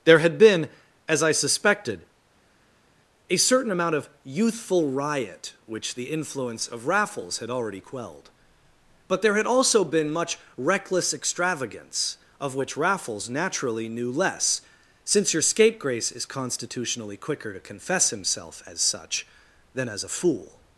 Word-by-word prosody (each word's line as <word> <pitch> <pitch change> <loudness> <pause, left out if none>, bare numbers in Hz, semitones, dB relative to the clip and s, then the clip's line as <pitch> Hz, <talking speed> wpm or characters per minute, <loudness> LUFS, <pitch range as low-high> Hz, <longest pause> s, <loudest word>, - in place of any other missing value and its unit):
There 165 0 +10
had 170 0 +2
been, 195 -8 +8 0.4
as 160 -1 +3
I 160 -1 +5
suspected, 150 +9 +2 1.2
a - - +3
certain 255 -3 +5
amount 170 -3 0
of 145 - -4
youthful 185 +1 0
riot 140 +1 -5
which 110 -1 -6
the 125 0 -9
influence 135 -7 -5
of 120 +4 -12
Raffles 200 - 0
had 115 - -10
already 110 -6 -5
quelled; - - -14 0.8
but 185 - -1
there 215 -2 +4
had 215 0 +2
also 250 -4 +5
been 160 -2 0
much 170 +1 -3 0.2
reckless 180 +3 +1
extravagance, 175 +4 -2 0.2
of 140 -1 -5
which 135 -1 -5
Raffles 115 - -1
naturally 120 -6 -3
knew 120 +2 -6
less, - - +1 0.4
since 205 -4 +3
your 160 - 0
scapegrace 220 - +3
is 120 - -6
constitutionally 120 -4 -6
quicker - - -7
to - - -14
confess - - +1
himself - - -4
as - - -10
such - - +1 0.5
than 130 -1 -4
as 105 -5 -6
a - - -15
fool. - - -3
155 Hz, 140 wpm, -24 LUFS, 125-190 Hz, 1.2 s, There